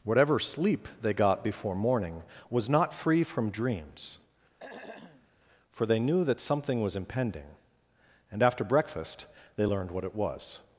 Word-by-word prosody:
Whatever 140 +7 +5
sleep 190 +8 0
they 110 -2 +1
got 100 -1 +3
before 105 -2 -3
morning 100 -6 0 0.3
was 120 0 0
not 150 +1 +4
free 165 +1 +3
from 125 -10 -3
dreams, 100 - -4 1.5
for 115 - -2
they 115 0 +4
knew 165 +10 +3
that 125 -3 +1
something 145 -4 0
was 100 -2 -1
impending, 100 - -4 0.8
and 105 +5 0
after 125 +1 +4
breakfast 140 - 0 0.3
they 105 - +2
learned 100 -3 -1
what 95 +1 -5
it 95 - -7
was. 105 -1 -4
110 Hz, 145 wpm, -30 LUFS, 100-130 Hz, 1.5 s, Whatever